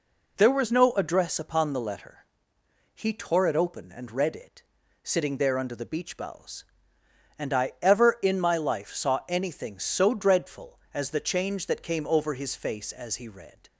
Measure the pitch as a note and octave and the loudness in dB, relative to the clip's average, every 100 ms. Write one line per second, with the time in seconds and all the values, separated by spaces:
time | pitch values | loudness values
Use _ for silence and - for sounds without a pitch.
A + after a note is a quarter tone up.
0 | _ _ _ - A3 C4+ B3 A#3+ B3+ A3 | _ _ _ 4 6 6 2 4 4 4
1 | D#3+ F#3 E3+ - D#3 D#3+ D#3 C3+ A2 G2 | 0 0 0 -4 -2 0 0 -2 -4 -6
2 | - - _ _ _ _ _ _ _ - | -12 -20 _ _ _ _ _ _ _ -6
3 | A3 G#3+ - F3 F#3 D3 F3 - F2+ F#2+ | -6 -6 0 2 2 2 0 -4 -14 -14
4 | A#2+ A#2 D3+ F#2 - - _ _ _ _ | -8 -2 -2 -2 -18 -20 _ _ _ _
5 | - E3+ C#3+ C3+ C#3 C3 B2+ A2+ A2+ D#3+ | -4 -2 -2 0 0 0 -4 -8 -6 -6
6 | F3+ - F2 - - - - _ _ _ | -8 -10 -10 -10 -14 -16 -16 _ _ _
7 | _ _ _ - C#3+ C3 C3 - F#3 G3+ | _ _ _ -8 -2 0 0 2 4 6
8 | A#3+ A#3 F#3+ F#3+ F3 E3+ D3 G#2+ G2+ - | 6 4 0 2 2 2 0 -2 -4 -4
9 | C#3+ C3 - F3+ F#3 - A#2+ F#2+ - - | 0 0 0 -2 -2 -6 -10 -6 -4 2
10 | G3 A#3 G3 F#3 D3 - F2 _ _ C#3+ | 2 4 2 2 0 -16 -16 _ _ -6
11 | C#3 D3+ - F3+ F#3+ G3 - D3+ - E3 | -4 -4 -2 -2 -2 -4 -4 -4 -2 -4
12 | D3 D#3+ D3 C3 C#3 - C#3 G#2+ - A#2+ | 2 2 2 -4 -6 -4 -4 -6 -8 -10
13 | A#2+ - A#2 G2 D2+ - _ | -8 -8 -8 -14 -18 -20 _